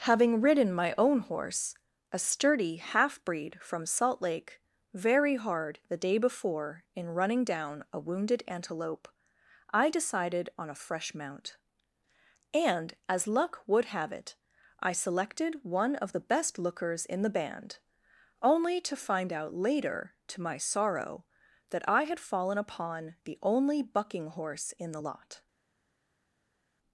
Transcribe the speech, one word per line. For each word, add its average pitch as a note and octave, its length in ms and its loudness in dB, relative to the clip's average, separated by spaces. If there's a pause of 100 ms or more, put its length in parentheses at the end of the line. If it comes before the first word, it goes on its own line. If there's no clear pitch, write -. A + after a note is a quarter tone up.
Having A#3 360 6
ridden C4+ 320 6
my E3+ 240 0
own C4 220 6
horse, - 560 -4 (360)
a F#3 60 -4
sturdy G#3 600 2
half B3+ 460 0
breed D#3+ 380 -6
from E3 240 -6
Salt A#3+ 340 2
Lake, - 400 -4 (360)
very C4 400 4
hard D#3+ 420 -2 (120)
the F3 80 -4
day F#3+ 200 2
before E3+ 680 0 (100)
in F3 140 -6
running G3 340 2
down D#3 500 -4
a - 60 -4
wounded F#3+ 480 0
antelope, E3 600 -6 (640)
I C4 200 4
decided F3 680 -2
on D#3+ 140 -8
a C#3 100 -12
fresh - 320 -6
mount; C#3+ 440 -12 (920)
and, F#3 440 2 (120)
as F#3 200 0
luck A#3+ 400 -2
would G#3+ 260 2
have D#3+ 180 -4
it, - 260 -14 (420)
I F#3 120 0
selected G#3+ 720 -2
one G#3+ 340 0
of - 160 -4
the D#3+ 120 -4
best D#4 320 0
lookers E3+ 480 -4
in F#3+ 160 -4
the G#3+ 140 0
band, - 420 -4 (640)
only E4 400 4
to D4 140 -4
find F#3 360 -2
out D#3 220 -4
later, G3+ 600 -2 (140)
to - 120 -10
my E3 160 -4
sorrow, G3 680 -2 (440)
that - 180 -2
I B3 180 4
had D#4+ 140 -4
fallen F#3+ 380 -2
upon E3 680 -6
the D#3+ 180 -10
only C4+ 400 4
bucking G3+ 460 -2
horse D#3 500 -8
in E3+ 140 -8
the D3+ 80 -10
lot. - 420 -10 (1500)